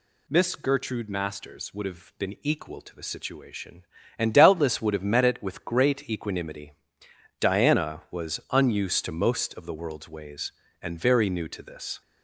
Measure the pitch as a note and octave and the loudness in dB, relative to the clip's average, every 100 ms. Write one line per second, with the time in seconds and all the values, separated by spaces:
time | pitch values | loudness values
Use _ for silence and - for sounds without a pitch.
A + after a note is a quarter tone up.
0 | _ _ _ D3+ F#3 - C3+ C3+ - A#2+ | _ _ _ 2 2 -2 0 0 0 -6
1 | G#2+ G2+ G2+ F#2+ - - - G2+ G2 E2+ | -4 -2 -2 -4 -14 -14 -12 -6 -6 -6
2 | - _ F#2+ - C#3+ D3+ - D2 - - | -20 _ -6 -4 -4 -6 -8 -12 -14 -14
3 | D2 E2 - D#2+ C#2+ - - F2 _ - | -10 -10 -10 -12 -14 -14 -14 -18 _ -20
4 | - - A2+ A2+ E3 F3+ C3+ - A2 G2 | -20 -2 4 8 8 8 2 2 0 0
5 | G2+ A#2 B2 A#2+ G2 - - A#2+ C#3 C3+ | 2 4 4 0 -8 -8 -2 2 2 0
6 | - G#2+ G#2+ F#2 D#2+ D2 C#2+ _ _ _ | -6 -6 -2 -4 -4 -8 -14 _ _ _
7 | - _ _ _ G2+ G2 B2+ A#2+ D#2 D#2 | -20 _ _ _ 2 6 6 4 2 -4
8 | - F2 E2 - _ C3 C3+ G#2 F#2+ - | -8 -6 -6 -8 _ 2 4 2 0 -2
9 | - E2 G2+ D#3 - - E2+ D#2+ E2 D#2 | -4 0 0 0 -6 -8 -10 -8 -6 -8
10 | - D#2 D2+ D2 - _ _ _ F2 E2+ | -12 -12 -12 -12 -12 _ _ _ -8 -2
11 | B2 B2+ G#2 F2+ D#2+ - - C#2 - - | 2 4 2 0 -4 -10 -16 -14 -12 -12
12 | _ _ | _ _